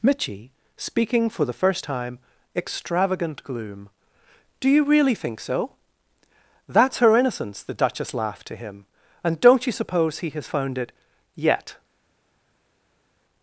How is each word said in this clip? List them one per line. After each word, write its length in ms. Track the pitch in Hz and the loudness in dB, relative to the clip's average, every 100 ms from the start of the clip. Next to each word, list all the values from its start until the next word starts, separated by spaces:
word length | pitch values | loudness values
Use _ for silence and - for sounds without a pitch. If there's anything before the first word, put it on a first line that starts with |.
Mitchy, 480 | 226 277 - 101 120 _ _ _ | 2 0 -6 -10 -16 _ _ _
speaking 520 | - - 233 240 226 | -4 -2 0 0 0
for 160 | - | 0
the 80 | 127 | -4
first 320 | 117 185 180 | 2 0 0
time, 360 | - 131 123 123 _ _ _ - | -6 -6 -6 -10 _ _ _ -8
extravagant 880 | - - - 175 190 180 170 143 | -6 -12 -4 0 0 0 -4 -6
gloom. 460 | - 120 107 98 101 _ _ _ _ _ _ _ | -8 -8 -8 -12 -16 _ _ _ _ _ _ _
"Do 80 | 262 | 2
you 140 | 285 | 4
really 300 | 285 302 269 | 4 4 4
think 280 | 226 135 110 | 0 -4 -6
so?" 300 | - 131 240 _ _ _ _ _ _ _ _ _ - | -4 -2 -2 _ _ _ _ _ _ _ _ _ 2
"That's 300 | 131 262 - | 4 4 4
HER 180 | 233 226 | 6 6
innocence!" 440 | 262 - 113 98 | 2 -2 -8 -8
the 120 | - | -10
Duchess 400 | 117 127 - 135 | 0 0 0 -6
laughed 340 | 123 110 101 - | -4 -4 -6 -14
to 80 | 104 | -10
him. 300 | 113 101 - _ _ _ | -10 -12 -20 _ _ _
"And 180 | 175 165 | -4 4
don't 240 | 247 254 254 | 6 6 0
you 80 | |
suppose 460 | - - 180 160 - | -6 -4 -2 -2 -4
he 100 | 160 | -8
has 180 | 156 - | -8 -6
found 320 | 147 135 127 | -4 -2 -4
it 140 | 120 _ _ _ _ | -8 _ _ _ _
YET?" 440 | - 151 - - - _ _ _ _ _ _ _ _ _ _ _ _ _ _ _ _ | -2 0 0 -4 -20 _ _ _ _ _ _ _ _ _ _ _ _ _ _ _ _